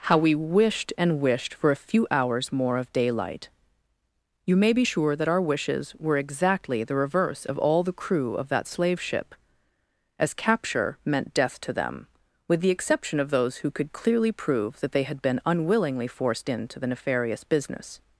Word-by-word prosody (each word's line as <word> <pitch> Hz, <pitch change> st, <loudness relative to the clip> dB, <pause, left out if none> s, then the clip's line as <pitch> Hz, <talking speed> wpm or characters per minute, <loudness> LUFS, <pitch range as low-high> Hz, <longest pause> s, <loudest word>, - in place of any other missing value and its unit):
How 165 Hz, -, +6 dB
we 160 Hz, 0 st, +5 dB
wished 185 Hz, +8 st, +2 dB
and 170 Hz, -4 st, +2 dB
wished 130 Hz, -2 st, +1 dB
for 150 Hz, -3 st, +2 dB
a 140 Hz, -, -7 dB
few 225 Hz, 0 st, +2 dB
hours 125 Hz, +1 st, 0 dB
more 130 Hz, -2 st, +1 dB
of 125 Hz, -1 st, -5 dB
daylight! 120 Hz, -2 st, -2 dB, 1.0 s
You 185 Hz, -, +4 dB
may 210 Hz, +4 st, +6 dB
be 250 Hz, +1 st, +3 dB
sure 155 Hz, -11 st, +2 dB
that 155 Hz, +1 st, -1 dB
our 175 Hz, +3 st, +3 dB
wishes 145 Hz, -3 st, -2 dB
were 155 Hz, -2 st, +1 dB
exactly 140 Hz, -, 0 dB
the 140 Hz, +4 st, -4 dB
reverse 140 Hz, +3 st, 0 dB
of 135 Hz, -, -5 dB
all 160 Hz, +4 st, +4 dB
the 185 Hz, 0 st, -3 dB
crew 145 Hz, -, -2 dB
of 135 Hz, 0 st, -5 dB
that 135 Hz, -, 0 dB
slave 175 Hz, 0 st, 0 dB
ship, -, -, -4 dB, 0.9 s
as -, -, +1 dB
capture 225 Hz, -, 0 dB
meant -, -, -1 dB
death -, -, +1 dB
to -, -, -5 dB
them, -, -, -5 dB, 0.4 s
with 170 Hz, -1 st, +2 dB
the 190 Hz, +1 st, +3 dB
exception 185 Hz, -, 0 dB
of 140 Hz, 0 st, -1 dB
those 125 Hz, -1 st, +1 dB
who 150 Hz, -, -3 dB
could 150 Hz, +1 st, -5 dB
clearly 230 Hz, -1 st, +2 dB
prove 120 Hz, -, -2 dB
that 140 Hz, -, -3 dB
they 140 Hz, -1 st, +2 dB
had 140 Hz, -1 st, -8 dB
been 130 Hz, -2 st, +1 dB
unwillingly 165 Hz, -, +1 dB
forced 125 Hz, 0 st, -3 dB
into 120 Hz, 0 st, -6 dB
the 130 Hz, -, -5 dB
nefarious 125 Hz, -3 st, -2 dB
business. 155 Hz, -3 st, -3 dB
150 Hz, 185 wpm, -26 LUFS, 130-180 Hz, 1.0 s, How